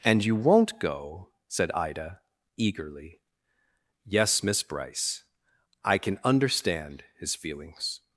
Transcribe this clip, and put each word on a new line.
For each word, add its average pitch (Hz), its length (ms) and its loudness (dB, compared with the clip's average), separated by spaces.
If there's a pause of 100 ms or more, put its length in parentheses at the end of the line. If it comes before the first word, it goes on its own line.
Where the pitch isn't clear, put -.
And 110 220 4
you 113 100 2
won't 196 440 4
go?" 76 500 -6 (180)
said - 240 -2
Ida, 80 520 -4 (360)
eagerly. 78 640 -4 (840)
Yes, 107 380 2
Miss 101 200 0
Bryce. - 640 -8 (600)
I 98 140 4
can 98 260 -2
understand 90 800 0 (140)
his - 180 -6
feelings. 78 640 -10 (140)